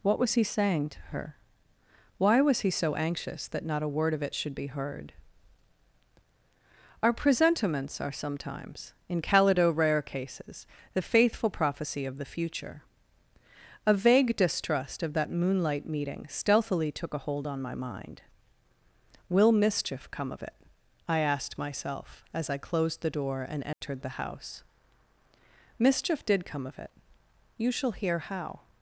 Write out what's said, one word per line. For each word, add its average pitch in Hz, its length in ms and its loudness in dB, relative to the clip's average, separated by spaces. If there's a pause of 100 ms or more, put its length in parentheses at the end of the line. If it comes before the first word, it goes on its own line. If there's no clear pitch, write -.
What 202 180 2
was 254 140 2
he 233 120 4
saying 180 460 2
to - 80 -14 (140)
her? 147 240 -6 (800)
Why 220 240 6
was 285 180 4
he 196 100 2
so 156 260 0
anxious - 520 -4
that - 180 -6
not 151 160 -2
a 151 60 -2
word 156 260 0
of 151 80 -4
it 143 120 -4
should 139 220 -6
be 139 100 -6
heard? 143 480 -8 (1900)
Our 233 120 4
presentiments 233 880 2
are 139 120 -4
sometimes, - 800 -8 (160)
in 175 140 -2
calido 185 520 6
rare 156 280 4
cases, - 640 -10 (280)
the 185 80 0
faithful 233 480 4
prophecy 147 540 -2
of 135 140 -6
the 143 80 -6
future. - 580 -6 (1000)
A 214 80 6
vague 233 420 6
distrust - 680 0
of 156 120 -4
that 156 180 0
moonlight 170 560 0
meeting 143 400 -4
stealthily 185 640 2
took - 220 -8
a 143 60 -4
hold 143 260 -4
on 139 160 -6
my 123 120 -6
mind. 123 480 -8 (1080)
"Will 208 240 6
mischief 208 580 0
come 135 180 -6
of - 120 -10
it?" - 120 -10 (540)
I 160 120 0
asked 143 380 -2
myself - 760 -8
as 160 160 -4
I 143 80 -2
closed 160 420 0
the 165 100 -2
door 135 380 -4
and 147 160 -6
entered 139 380 -6
the 131 180 -8
house. - 420 -8 (1160)
Mischief 269 480 2
did 196 180 2
come 139 220 -8
of 131 120 -10
it. - 140 -12 (680)
You 233 120 0
shall 247 220 -2
hear 175 280 0
how. 180 440 -8 (200)